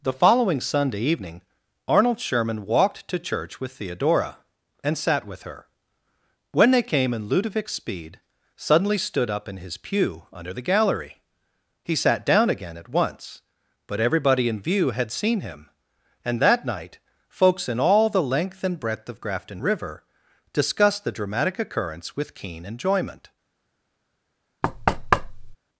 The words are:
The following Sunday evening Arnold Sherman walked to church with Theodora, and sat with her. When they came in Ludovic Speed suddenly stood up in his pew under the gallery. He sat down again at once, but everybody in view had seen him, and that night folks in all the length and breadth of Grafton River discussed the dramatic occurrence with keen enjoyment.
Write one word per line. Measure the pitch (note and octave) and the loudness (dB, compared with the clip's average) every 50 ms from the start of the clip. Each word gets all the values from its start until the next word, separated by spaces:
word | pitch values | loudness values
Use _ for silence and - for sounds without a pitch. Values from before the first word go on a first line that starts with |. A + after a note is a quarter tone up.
| - | -4
The | C#3+ B2+ - F3+ | -4 0 4 6
following | F#3 A#3 B3+ A#3+ G3+ D#3+ B2+ | 6 6 6 2 0 0 -2
Sunday | - - - C#3+ C#3+ C3+ G#2+ G2+ | -2 0 0 0 0 0 0 0
evening | A2+ C#3+ E3 C3 G2 E2+ E2 - _ _ _ _ _ _ _ _ _ | 0 0 -2 -2 -4 -10 -12 -14 _ _ _ _ _ _ _ _ _
Arnold | - C#3 F#3+ A#3 B3 A#3 - | 2 4 4 4 4 0 -2
Sherman | - - C3 A#2+ A2+ A2+ A2+ G#2+ G2+ | -4 -2 0 0 0 0 -2 -4 -4
walked | G2+ A2+ C3+ F3+ - - - - | 0 2 4 4 2 0 -8 -8
to | - - F3 | -6 -6 -6
church | - - A2+ F2 D#2+ - - - | -4 -4 -4 -4 -4 -8 -8 -8
with | C3 B2+ - | -8 -10 -8
Theodora, | - G#2 F2+ F2+ F#2 C#3 D3+ E3+ C3 F#2 C#2+ - - _ _ _ _ _ _ _ _ - | -8 -8 -8 -4 -2 0 2 2 2 0 -2 -8 -16 _ _ _ _ _ _ _ _ -4
and | C#3+ D#3+ | -4 -4
sat | - - F3 D3+ C#3 G#2+ | 0 0 0 0 0 -2
with | G2+ F#2+ - - | -8 -12 -10 -10
her. | F2+ C#2+ - - _ _ _ _ _ _ _ _ _ _ _ _ _ _ _ _ _ - | -12 -14 -14 -18 _ _ _ _ _ _ _ _ _ _ _ _ _ _ _ _ _ 4
When | C#3+ G#3 B3 | 4 6 6
they | C4 B3 | 6 2
came | A#3+ - - C#3 B2+ B2 A#2+ | 2 2 0 2 2 2 0
in | A2 G#2 | -2 -2
Ludovic | G#2 C#3 F3 A3 A3 - A3 G#3 - | 0 0 0 0 0 -4 -6 -6 -6
Speed | - - _ - G2+ F2 D#2+ D#2+ F#2 - _ _ _ _ _ _ _ | -10 -8 _ -8 -8 -8 -8 -12 -16 -20 _ _ _ _ _ _ _
suddenly | _ - - D3 E3 G3 G3+ G#3 | _ 2 4 4 4 6 2 0
stood | G3 - - - C#3+ B2 G#2+ | -2 -2 -2 0 0 0 0
up | G#2 G#2 - | -2 -4 -4
in | - F#2+ | -8 -10
his | F#2+ F2 F#2 - | -10 -10 -10 -12
pew | - - - F#3+ G#3 F3 G#2+ E2 E2 - _ - | -12 -8 -4 0 0 0 0 -2 -8 -14 _ -14
under | F2+ E2+ F2+ F#2+ | -12 -10 -8 -8
the | A#2 B2 | -6 -2
gallery. | F3 F#3 G#3+ A3 G3+ B2 F2 D2 - - _ _ _ _ _ _ _ _ _ _ _ _ _ _ | 0 0 2 2 2 0 -2 -6 -10 -16 _ _ _ _ _ _ _ _ _ _ _ _ _ _
He | - E3 | -4 -4
sat | - - C#3 A#2 G#2+ G#2+ | 2 4 4 2 4 4
down | C3+ D#3 G3+ A#3 G#3+ | 4 4 4 4 2
again | C3+ F2+ F#2+ E2+ E2 | 0 -2 -4 -10 -10
at | E2+ E2 - | -10 -12 -2
once, | B2 F3 D#3+ F#2+ - - - - - - _ _ _ _ _ _ _ _ _ | 0 0 0 0 -2 -10 -18 -18 -20 -20 _ _ _ _ _ _ _ _ _
but | - G2+ G2+ | -6 -2 0
everybody | A2+ B2 D3+ D#3+ C3+ C#3 C3 B2+ A#2+ A#2+ | 2 2 2 4 4 4 4 4 2 0
in | A2 G#2 | 0 -2
view | G#2 D#3 F#3+ G#3 E3+ C3+ | -2 -2 0 0 0 0
had | G#2 B2 B2 A2+ | 0 -2 -4 -4
seen | - - - A3 A#3 G3+ | -2 -2 0 0 0 -2
him, | C3+ F#2 D#2 D2 D#2 _ _ _ _ _ _ _ _ _ _ _ _ | -4 -8 -12 -12 -18 _ _ _ _ _ _ _ _ _ _ _ _
and | B2 A#2+ A2+ | -2 0 4
that | C3 E3 A#3 A#3 G3+ | 4 4 4 4 0
night | B2+ G#2 E2+ E2 F#2 - _ _ _ _ _ _ _ | -4 -4 -4 -8 -12 -16 _ _ _ _ _ _ _
folks | _ - F#3 F#3 F3+ F#3 - - | _ 4 4 4 4 2 -4 -2
in | A#2 A#2 | 0 2
all | C3+ E3 G3 G#3+ A3 A3 | 4 4 4 4 4 4
the | G3 F#3+ D3+ | 2 0 2
length | B2+ B2+ C#3+ F3+ F#3+ F#3 - - | 2 0 0 0 -2 -6 -4 -4
and | F#3 F3+ D3 | -4 -4 -2
breadth | - A2+ A2 - _ | -2 -4 -4 -4 _
of | - A2 - | -12 -12 -8
Grafton | - G#2+ G2 F2+ - - G2+ F2+ | -6 -4 -4 -4 -6 -8 -10 -4
River | A#2 F3+ G#3+ - G2+ D#2+ D#2 - _ _ _ _ _ _ _ _ _ _ - | -2 -2 -2 -2 -4 -10 -10 -12 _ _ _ _ _ _ _ _ _ _ -2
discussed | D3 C3+ - - - G#3 G#3 - - _ | 0 0 0 2 4 4 4 4 0 _
the | B2 | -6
dramatic | G#2 - G#2 G2 G2+ A2+ C#3+ F3+ F3+ - | -4 -4 -6 -4 -2 -2 -2 -2 -2 -4
occurrence | A3 - - - G2 E2 D#2 E2 - - - | -8 -4 -4 -4 -4 -4 -6 -10 -12 -10 -8
with | - D3 - _ | -8 -8 -8 _
keen | - - F#2 E2+ D#2+ E2+ | -12 -12 -10 -10 -10 -10
enjoyment. | F#2+ A2+ B2 - F#3 G3 F#3+ C3+ - E2+ - - - _ _ _ _ _ _ _ _ _ _ _ _ _ _ _ _ _ _ _ _ _ _ _ _ _ _ - - - - - - - - - - - - - - - - - - - _ _ _ _ | -10 -10 -4 -2 0 0 0 -2 -4 -8 -14 -20 -20 _ _ _ _ _ _ _ _ _ _ _ _ _ _ _ _ _ _ _ _ _ _ _ _ _ _ -4 -4 -2 0 0 0 0 0 0 0 0 0 0 -8 -10 -12 -12 -14 -14 _ _ _ _